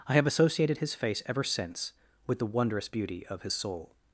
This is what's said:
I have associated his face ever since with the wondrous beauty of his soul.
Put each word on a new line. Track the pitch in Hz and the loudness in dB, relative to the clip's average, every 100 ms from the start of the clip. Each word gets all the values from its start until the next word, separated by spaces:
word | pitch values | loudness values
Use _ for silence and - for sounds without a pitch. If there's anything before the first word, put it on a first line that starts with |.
| - | 6
I | |
have | 143 143 | 4 4
associated | - 160 - 156 147 | 6 4 4 2 2
his | 151 | -2
face | - 117 104 | -2 -2 -2
ever | - 127 | -2 -2
since | 135 - 87 - - _ _ _ - | -2 -2 -4 -6 -12 _ _ _ -4
with | 127 | -2
the | 110 | 0
wondrous | 113 120 104 - | 2 0 0 -4
beauty | 113 95 90 - | -4 -4 -6 -10
of | 95 | -10
his | 98 | -6
soul. | - 104 87 - _ _ | -6 -4 -6 -10 _ _